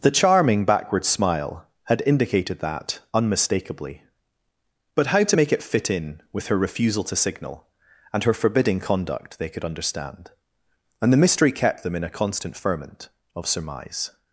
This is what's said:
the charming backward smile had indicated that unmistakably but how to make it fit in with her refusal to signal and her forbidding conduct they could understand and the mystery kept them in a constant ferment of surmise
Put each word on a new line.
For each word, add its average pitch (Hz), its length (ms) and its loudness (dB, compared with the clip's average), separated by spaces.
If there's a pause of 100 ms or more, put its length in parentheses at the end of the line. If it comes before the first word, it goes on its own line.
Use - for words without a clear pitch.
the 139 80 6
charming 147 560 4
backward 101 400 0
smile 82 600 -2 (160)
had - 240 0
indicated 113 520 0
that - 420 -8 (120)
unmistakably 95 880 -2 (960)
but 143 120 2
how 202 160 2
to 208 140 2
make 151 160 4
it - 100 0
fit - 300 -2
in 80 300 -4 (100)
with - 160 -6
her 104 100 2
refusal 101 460 0
to - 140 -6
signal - 500 -6 (460)
and 107 100 0
her 117 100 4
forbidding 107 460 2
conduct 92 600 -4
they 82 100 -6
could - 160 -8
understand 80 640 -8 (680)
and 113 100 4
the 131 60 6
mystery 156 340 4
kept - 320 -2
them 87 140 -4
in 85 80 -4
a 82 40 -8
constant 101 460 -6
ferment 80 540 -6 (260)
of 87 100 -8
surmise - 680 -8 (220)